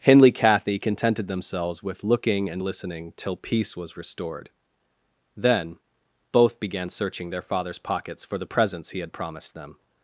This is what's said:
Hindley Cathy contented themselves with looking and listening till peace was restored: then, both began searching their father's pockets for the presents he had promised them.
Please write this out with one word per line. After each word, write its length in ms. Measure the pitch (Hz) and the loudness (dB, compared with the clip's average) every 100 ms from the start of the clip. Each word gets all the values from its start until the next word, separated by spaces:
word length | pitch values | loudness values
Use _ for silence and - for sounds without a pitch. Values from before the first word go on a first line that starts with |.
Hindley 300 | - 139 131 | 10 10 8
Cathy 480 | - 110 104 - 101 | 6 4 4 0 -2
contented 500 | 110 104 117 110 95 | -2 0 0 0 -2
themselves 560 | 95 - 92 87 85 | -6 -4 -4 -4 -4
with 220 | 98 90 | -8 -6
looking 440 | 104 117 117 101 98 | 0 2 2 0 -2
and 140 | 87 | -4
listening 520 | 95 - 92 82 82 - | -6 -6 -8 -8 -12 -8
till 180 | 101 | -8
peace 400 | 90 - 113 104 | -8 -2 -2 -2
was 220 | - 85 - | -6 -10 -10
restored: 540 | 82 - 85 76 - _ _ _ _ _ _ _ _ | -12 -8 -8 -8 -14 _ _ _ _ _ _ _ _
then, 420 | - 120 110 82 85 _ _ _ _ _ | -2 2 2 -2 -14 _ _ _ _ _
both 280 | 123 117 - | 4 4 4
began 300 | 104 92 90 | -6 -4 -6
searching 420 | - 98 - 87 | -4 -6 -4 -6
their 100 | 90 | -8
father's 380 | - 95 90 - | -4 -4 -4 -10
pockets 440 | - 90 - 82 | -4 -4 -4 -14
for 140 | - 95 | -8 -8
the 80 | |
presents 460 | 90 - 107 90 82 | -2 0 0 -2 -8
he 100 | 92 | -8
had 140 | 82 | -8
promised 420 | - 85 78 - | -8 -10 -10 -14
them. 220 | 80 71 69 _ _ | -16 -16 -18 _ _